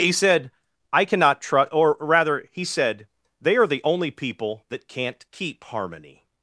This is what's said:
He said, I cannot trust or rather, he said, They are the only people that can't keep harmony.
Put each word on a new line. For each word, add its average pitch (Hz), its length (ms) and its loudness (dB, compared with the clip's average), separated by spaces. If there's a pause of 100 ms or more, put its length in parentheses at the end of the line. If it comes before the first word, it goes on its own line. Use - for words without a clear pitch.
He 180 100 0
said, 175 380 0 (420)
I 175 140 2
cannot 170 380 2
trust 139 320 0
or 156 260 2
rather, 156 540 0
he 180 100 -8
said, 110 440 -4 (340)
They 190 160 2
are 226 100 4
the 143 160 -4
only 165 280 -2
people 110 580 -8
that - 180 -12
can't 127 460 -8
keep - 320 -12
harmony. 82 640 -12 (140)